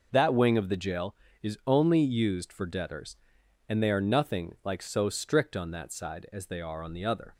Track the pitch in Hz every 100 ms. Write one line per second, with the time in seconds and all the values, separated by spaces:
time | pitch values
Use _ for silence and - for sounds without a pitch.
0 | _ 131 156 123 120 113 95 98 98 87
1 | 92 _ _ _ 107 104 - 135 160 165
2 | 143 117 110 90 - - 92 95 82 76
3 | - - _ _ _ _ - 110 107 98
4 | 98 127 147 98 85 - 98 95 - 113
5 | 104 - - 151 - 101 85 85 71 -
6 | 82 80 - 101 - 87 82 80 82 85
7 | 104 110 -